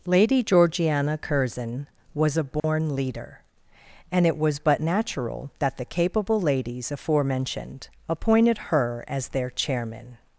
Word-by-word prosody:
Lady 215 +9 +5
Georgiana 165 -7 +3
Curzon 130 -3 -3 0.3
was 155 0 +1
a 160 - +2
born 155 +1 -1
leader, 130 -2 -6 0.7
and 180 -1 +4
it 165 - +3
was 155 -2 0
but 150 0 +2
natural 155 - -2
that 140 -2 0
the 125 - -6
capable 195 - 0
ladies 130 -6 -1
aforementioned 135 -2 -2 0.2
appointed 225 +7 +4
her 120 -7 0
as 135 -2 -4
their 125 -2 -3
chairman. 120 -2 -4
150 Hz, 125 wpm, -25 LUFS, 130-170 Hz, 0.7 s, Lady